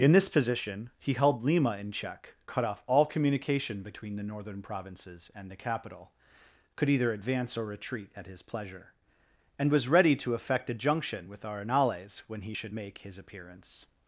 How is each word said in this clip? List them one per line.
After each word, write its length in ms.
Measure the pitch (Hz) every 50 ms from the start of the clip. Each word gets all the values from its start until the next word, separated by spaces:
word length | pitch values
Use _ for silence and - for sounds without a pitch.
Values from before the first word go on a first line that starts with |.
In 120 | 131 143 165
this 160 | 190 185 -
position 600 | - 151 123 113 123 - - 104 98 101 117 120 _
he 160 | _ - 143 131
held 300 | 120 143 143 131 117 113
Lima 340 | 135 165 175 143 117 104
in 140 | 101 101 104
check, 420 | 101 - - 92 92 - - - - _ _
cut 180 | - - 131 120
off 160 | 110 101 - _
all 180 | - 127 139 151
communication 800 | 147 - 160 147 143 139 131 - - 143 139 - - 107 101 95
between 320 | 104 101 - - 107 104
the 140 | 104 104 104
northern 340 | 107 107 101 107 98 98 95
provinces 680 | - 107 95 90 95 92 - - 92 90 87 - - -
and 160 | 104 95 95
the 100 | 95 -
capital, 480 | - 123 117 113 - 98 - 87 92 _ _ _ _ _ - - - - _ _ _ _ _
could 140 | - 151 143
either 240 | 143 127 123 117 110
advance 420 | 104 98 120 131 127 123 120 -
or 120 | 117 113
retreat 420 | 107 104 101 - - 131 110 98 98 _
at 100 | 101 92
his 160 | 92 95 90
pleasure, 520 | - - - 110 104 95 92 92 - - _ _ _ _ _ _ _ _ _ _ _ _ _ -
and 120 | 143 147
was 160 | 147 147 117
ready 280 | 123 151 175 185 160 139
to 180 | - - 123 117
effect 380 | 113 - - 135 123 - -
a 80 | 120 107
junction 500 | 107 143 151 160 - - - 98 87
with 160 | 92 101 101
Arenales 800 | - 107 107 101 104 110 127 139 139 120 95 87 95 104 - - - -
when 140 | 110 107
he 120 | 95 110
should 220 | 107 - - 104
make 300 | 107 113 104 101 101 -
his 180 | - 101 90 98
appearance. 680 | 90 - - 95 87 90 90 95 98 - - - - _ _ _ _